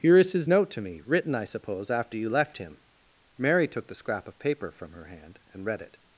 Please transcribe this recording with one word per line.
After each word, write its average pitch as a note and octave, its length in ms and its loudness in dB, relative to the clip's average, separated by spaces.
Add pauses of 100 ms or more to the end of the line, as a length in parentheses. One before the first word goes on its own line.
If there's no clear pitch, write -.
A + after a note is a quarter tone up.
"Here E3+ 160 8
is F#3 160 6
his E3 160 0
note F#3 240 4
to A#2 100 -8
me, F2 240 -8
written, D3+ 300 0
I A2+ 80 -2
suppose, G2+ 480 -8
after A#2 260 -4
you A2 120 -4
left C#3+ 300 -2
him." D#2 200 -14 (580)
Mary D3+ 300 2
took - 220 -8
the - 60 -14
scrap G#2 340 -8
of - 100 -20
paper C#3+ 320 -4
from D#2+ 220 -16
her E2 140 -16
hand E2 340 -20 (120)
and F#2+ 120 -14
read G#2 160 -2
it. - 160 -18 (200)